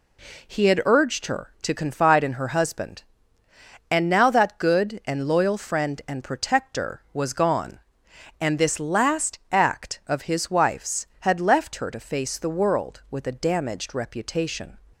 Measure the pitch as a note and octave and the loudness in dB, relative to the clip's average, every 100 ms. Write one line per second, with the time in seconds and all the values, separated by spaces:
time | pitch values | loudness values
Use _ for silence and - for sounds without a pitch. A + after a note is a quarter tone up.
0 | _ _ - - _ - G3+ F#3+ - B3+ | _ _ -20 -20 _ 2 4 4 4 4
1 | C#4+ - - - - _ - D#3 D3+ - | 4 -2 -6 -8 -8 _ -6 -4 -4 2
2 | D#3+ D#3 C#3+ B2+ B2+ E3 E3 - F#2 - | 6 6 4 -4 -2 0 0 -2 -10 -10
3 | _ _ _ _ _ _ - - _ E3+ | _ _ _ _ _ _ -20 -20 _ 0
4 | E3+ F#3 B3 A#3+ G3+ _ E3 E3+ G#3 G#3+ | 2 4 6 4 2 _ 2 2 0 -6
5 | - C#3 C#3 E3 F#3+ G#3 - D#3+ D3+ C#3+ | -6 -4 0 2 2 -2 -4 -2 -2 -6
6 | - C3+ - C3 - C4 - - C2+ - | -8 -10 -8 -8 0 0 0 -6 -6 -8
7 | _ C#3+ C#3 C3+ E3+ C#3 C2+ - _ _ | _ -6 -6 0 0 0 -4 -14 _ _
8 | _ - - _ D#3 D3+ D#3 - D3+ F#3+ | _ -20 -20 _ -2 2 0 0 -2 2
9 | C4 D#4 - - _ F#3+ D#3+ - - - | 2 0 -6 -8 _ 2 2 0 -12 -14
10 | - C#3+ - E3 - F3+ C#3+ C2+ - - | -6 -6 -2 -4 0 2 2 0 -8 -8
11 | - _ F#3+ F3+ F3+ C#4+ - - G#2+ A2+ | -10 _ -2 0 2 2 0 -10 -8 -8
12 | - C#3+ C3 - E3 E3 G3+ D3 C#2 - | -6 -6 -4 -6 -6 0 0 0 -4 -14
13 | - C#3 C3+ B2+ D#3+ F3+ C3 F#2+ - C3 | -12 -8 -8 -4 -2 -2 -4 -8 -8 -8
14 | A#2 A#2 - E3 D#3+ - F2 - - _ | -6 -10 -6 -4 -4 -8 -12 -18 -20 _